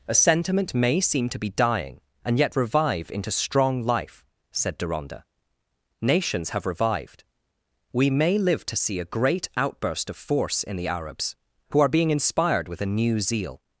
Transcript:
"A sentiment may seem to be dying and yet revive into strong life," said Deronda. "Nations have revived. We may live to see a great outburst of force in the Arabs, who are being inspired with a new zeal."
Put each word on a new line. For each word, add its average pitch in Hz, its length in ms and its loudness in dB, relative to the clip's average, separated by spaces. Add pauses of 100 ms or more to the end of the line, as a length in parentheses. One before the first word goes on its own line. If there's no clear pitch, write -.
"A 113 60 -2
sentiment 180 600 2
may 123 260 2
seem 123 300 0
to 117 100 -6
be 107 100 -2
dying 98 520 0 (240)
and 120 120 2
yet 139 180 2
revive 123 560 0
into 101 200 -4
strong 131 520 0
life," 113 420 -2 (260)
said - 260 -4
Deronda. 78 480 -6 (760)
"Nations 117 480 0
have 104 160 -4
revived. 98 580 -2 (680)
We 135 160 4
may 156 280 2
live 180 300 0
to - 80 -8
see 95 240 -2
a 87 60 -4
great 135 500 0
outburst - 540 -2
of 90 80 -10
force 127 460 -2
in 101 120 -6
the 87 120 -2
Arabs, 80 480 -6 (360)
who 143 80 4
are 143 100 4
being 160 220 4
inspired 147 560 0
with 85 140 -6
a 101 40 0
new 110 340 2
zeal." 95 420 -4 (200)